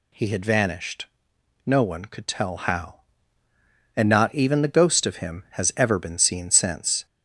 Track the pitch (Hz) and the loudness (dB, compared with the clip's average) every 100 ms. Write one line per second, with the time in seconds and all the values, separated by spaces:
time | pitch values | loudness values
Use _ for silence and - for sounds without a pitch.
0 | _ _ 110 101 101 107 98 85 - - | _ _ -4 -2 0 2 2 -2 -12 -14
1 | - _ _ _ _ _ - 135 107 85 | -16 _ _ _ _ _ 0 2 2 -4
2 | 90 - - - 98 90 - 87 85 - | -10 -12 -10 -6 -6 -4 -4 -4 -6 -20
3 | _ _ _ _ _ _ _ _ _ - | _ _ _ _ _ _ _ _ _ 0
4 | 107 107 110 151 131 147 147 160 170 - | 4 4 4 2 0 2 2 4 4 2
5 | 104 - 85 85 - - 92 - 120 98 | -2 -6 -10 -10 -10 -4 -4 0 2 2
6 | 85 85 - 90 90 - 95 78 - - | -2 -2 0 -2 2 2 2 -4 -4 -6
7 | - _ | -8 _